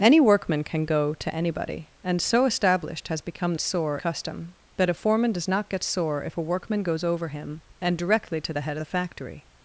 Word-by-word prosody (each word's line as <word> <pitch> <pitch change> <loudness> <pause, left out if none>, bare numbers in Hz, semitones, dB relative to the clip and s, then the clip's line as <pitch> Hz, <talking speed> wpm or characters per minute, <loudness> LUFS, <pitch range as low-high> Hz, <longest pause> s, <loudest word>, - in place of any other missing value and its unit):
Any 250 +10 +10
workman 205 - +5
can 155 +1 -2
go 150 -1 +2
to 155 - -5
anybody, 160 -1 -3 0.2
and 180 -1 0
so 235 +8 +4
established 185 -9 +1
has 160 -2 -2
become 175 +1 -3
sore 155 -5 0
custom, 170 +1 -5 0.2
that 185 -1 +3
a - - +2
foreman 220 +5 +2
does 175 -4 -4
not 195 +2 0
get 190 -2 -3
sore 155 -5 0
if - - -8
a 170 - -1
workman 185 +5 -2
goes 165 -3 -1
over 170 -1 -1
him 150 +1 -9 0.2
and 175 -1 +1
directly 175 -2 +1
to 160 - -3
the 145 - -2
head 145 0 -4
of 155 - -4
the 155 - -5
factory. 180 +1 -5
175 Hz, 210 wpm, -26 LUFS, 155-190 Hz, 0.2 s, Any